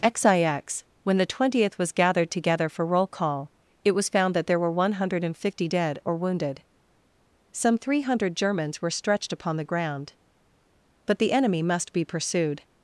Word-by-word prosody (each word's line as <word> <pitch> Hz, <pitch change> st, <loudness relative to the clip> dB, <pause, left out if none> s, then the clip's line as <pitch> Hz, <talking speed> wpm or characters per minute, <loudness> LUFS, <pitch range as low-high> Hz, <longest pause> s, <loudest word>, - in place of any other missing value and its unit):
X 230 Hz, +1 st, +3 dB
I 195 Hz, -4 st, +7 dB
X 155 Hz, -4 st, -1 dB, 0.2 s
When 190 Hz, -1 st, +2 dB
the 185 Hz, -, +3 dB
Twentieth 255 Hz, -6 st, +1 dB
was 180 Hz, -2 st, -1 dB
gathered 180 Hz, -2 st, +3 dB
together 165 Hz, -3 st, +1 dB
for 165 Hz, +2 st, -3 dB
roll 180 Hz, +2 st, +3 dB
call, 150 Hz, -6 st, -4 dB, 0.3 s
it 205 Hz, -, +7 dB
was 200 Hz, +1 st, +1 dB
found 185 Hz, -2 st, +2 dB
that 170 Hz, -2 st, 0 dB
there 175 Hz, -1 st, +3 dB
were 170 Hz, -1 st, +1 dB
one 180 Hz, +4 st, +2 dB
hundred 180 Hz, -4 st, -2 dB
fifty 190 Hz, -2 st, -3 dB
dead 165 Hz, -4 st, -1 dB
or 170 Hz, 0 st, 0 dB
wounded. 170 Hz, -6 st, -3 dB, 0.9 s
Some 230 Hz, -2 st, +3 dB
three 275 Hz, +6 st, 0 dB
hundred 235 Hz, -10 st, 0 dB
Germans 170 Hz, -5 st, -1 dB
were 170 Hz, -, -2 dB
stretched 205 Hz, +4 st, -1 dB
upon 165 Hz, -3 st, -4 dB
the 155 Hz, -, -4 dB
ground. 150 Hz, -3 st, -4 dB, 0.9 s
But 210 Hz, -2 st, +1 dB
the 220 Hz, -2 st, +2 dB
enemy 225 Hz, -11 st, +3 dB
must 175 Hz, 0 st, -1 dB
be 170 Hz, -3 st, -1 dB
pursued. 160 Hz, -2 st, -2 dB
180 Hz, 180 wpm, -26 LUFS, 165-200 Hz, 0.9 s, I